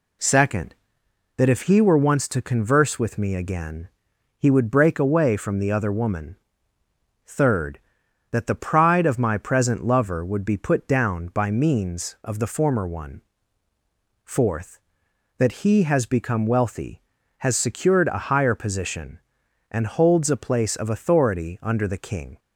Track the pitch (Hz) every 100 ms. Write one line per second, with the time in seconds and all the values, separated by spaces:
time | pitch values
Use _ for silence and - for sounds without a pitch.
0 | _ _ - 139 143 98 73 _ _ _
1 | _ _ _ - 131 123 - 202 214 156
2 | 143 143 - 131 - 120 104 143 147 -
3 | 110 - 101 92 90 90 78 80 87 _
4 | _ _ _ _ 143 135 113 131 160 160
5 | 139 165 147 101 - 98 101 107 104 101
6 | 117 85 78 87 _ _ _ _ _ _
7 | _ _ _ - 135 98 73 69 _ _
8 | _ _ _ 117 - 104 - 156 165 175
9 | 165 120 117 104 - 131 123 113 104 127
10 | 101 85 87 101 101 101 - 170 - 131
11 | 113 87 85 - 101 107 160 123 92 87
12 | - - - 104 110 - 151 120 92 82
13 | 73 69 _ _ _ _ _ _ _ _
14 | _ _ _ - 117 80 - - _ _
15 | _ _ _ _ 127 - 202 208 156 139
16 | 117 123 - 117 110 123 117 - 64 -
17 | _ _ _ _ 131 120 123 - 185 185
18 | 160 98 - 139 135 110 107 95 87 85
19 | 69 80 _ _ _ _ _ 113 110 -
20 | 165 175 147 143 - 123 110 - 110 107
21 | - 170 127 87 82 90 110 113 101 95
22 | - 90 67 71 _